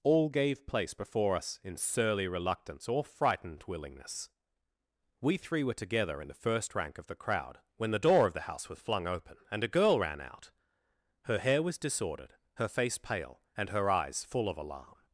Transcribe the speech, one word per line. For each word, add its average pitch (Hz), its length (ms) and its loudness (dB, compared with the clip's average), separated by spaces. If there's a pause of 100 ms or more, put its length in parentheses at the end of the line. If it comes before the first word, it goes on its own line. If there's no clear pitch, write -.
All 156 260 6
gave 143 360 0
place 101 300 -2
before 101 400 2
us - 280 -4
in 90 140 -8
surly 107 500 2
reluctance 87 640 -2
or 139 140 0
frightened 92 640 -2
willingness. 73 640 -10 (920)
We 156 160 2
three 160 260 -4
were 127 120 0
together 90 460 -2
in 71 60 -10
the - 140 -18
first 113 320 0
rank 80 220 -2
of 82 100 -12
the - 100 -10
crowd 71 420 -4 (180)
when 110 140 -2
the 107 80 2
door 156 280 8
of 90 60 2
the - 160 -6
house - 220 -10
was - 80 -10
flung 98 280 -2
open, 87 300 -4 (140)
and 107 120 -2
a 113 60 -2
girl 185 300 4
ran 76 220 -2
out. - 320 -16 (720)
Her 110 140 0
hair 131 240 4
was 170 160 -2
disordered, - 560 -4 (200)
her 110 140 0
face 123 280 0
pale, 73 440 -6 (160)
and 101 140 -4
her 98 200 2
eyes 78 340 2
full 117 240 0
of 85 80 -4
alarm. 73 440 -10 (140)